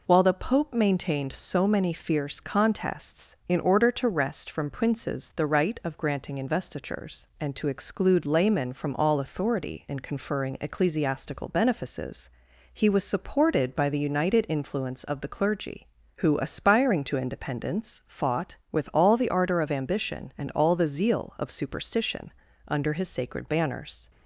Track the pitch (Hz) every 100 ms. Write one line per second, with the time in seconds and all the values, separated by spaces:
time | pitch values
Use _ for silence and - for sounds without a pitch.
0 | - 180 185 185 - 269 302 240 208 185
1 | - 147 139 - - 180 196 208 185 -
2 | - 156 143 - - 202 220 208 - -
3 | - - - - - 180 180 202 240 -
4 | 240 165 135 - - - 147 - 226 226
5 | - 131 - - 151 147 165 233 170 151
6 | 156 139 - 139 131 160 - 139 - -
7 | - - - _ 147 139 147 135 - -
8 | 185 180 151 160 202 190 127 127 147 135
9 | 151 147 131 - 208 220 - 80 - 139
10 | - 143 - 143 135 131 147 - 185 151
11 | 139 135 - 139 - 165 240 233 127 -
12 | 67 - - _ _ _ _ - 214 196
13 | - 196 - - 320 175 127 - 143 143
14 | 147 147 151 226 - 156 139 139 131 131
15 | - 147 147 - 202 208 - - - _
16 | _ - 165 147 - - 208 220 269 175
17 | 135 135 127 135 - 123 - 185 - -
18 | _ - 139 123 190 - _ 156 - 147
19 | 185 233 254 185 180 175 151 139 131 208
20 | - - 135 - 139 - 156 175 160 139
21 | 214 175 - - 139 - 139 - - 113
22 | - - - - _ _ - 147 147 151
23 | 185 - 123 - 127 156 156 120 - -
24 | - _